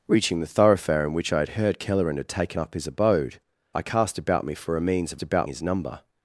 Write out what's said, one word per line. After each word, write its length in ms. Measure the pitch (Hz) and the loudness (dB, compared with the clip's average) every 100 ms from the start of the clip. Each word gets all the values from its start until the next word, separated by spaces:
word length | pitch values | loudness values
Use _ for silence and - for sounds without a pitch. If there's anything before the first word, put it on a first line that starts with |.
| - | 4
Reaching 320 | 110 - 85 | 2 2 -2
the 80 | 78 | -2
thoroughfare 580 | - 107 95 - 76 | 6 6 6 2 0
in 80 | 76 | 0
which 180 | 80 - | -2 0
I 80 | 80 | 0
had 100 | 76 | 0
heard 300 | - 107 92 | 0 -2 -2
Kelleran 380 | - 98 82 71 | -2 0 0 -2
had 100 | - | -6
taken 320 | - 87 85 | -4 -4 -4
up 160 | 78 | -6
his 140 | 87 73 | -6 -8
abode, 520 | 67 110 90 67 - _ _ _ | 2 4 4 0 -8 _ _ _
I 80 | - | -8
cast 340 | - 113 110 - | -2 0 0 -2
about 280 | 80 87 | 0 0
me 100 | 71 | 0
for 220 | 76 - 82 | -8 -4 -2
a 40 | |
means 320 | 87 92 82 | 0 0 -2
of 80 | 71 | -8
about 280 | 76 87 71 | -2 0 -2
his 140 | 67 | -4
number. 380 | 85 95 71 - _ _ | -4 -4 -4 -10 _ _